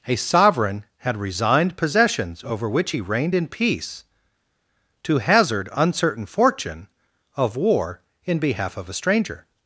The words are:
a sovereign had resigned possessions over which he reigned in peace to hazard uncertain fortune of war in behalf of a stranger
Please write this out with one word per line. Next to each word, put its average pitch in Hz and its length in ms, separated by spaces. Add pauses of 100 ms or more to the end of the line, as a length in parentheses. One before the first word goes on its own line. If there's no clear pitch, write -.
a 127 80
sovereign 117 680 (140)
had 123 180
resigned 110 600
possessions 151 680
over 110 260
which 135 220
he - 120
reigned 117 340
in 175 160
peace - 560 (960)
to 151 160
hazard 117 540
uncertain 143 540
fortune 98 640 (480)
of 117 180
war 127 460 (240)
in 170 140
behalf 110 380
of 90 120
a 90 40
stranger 190 540 (200)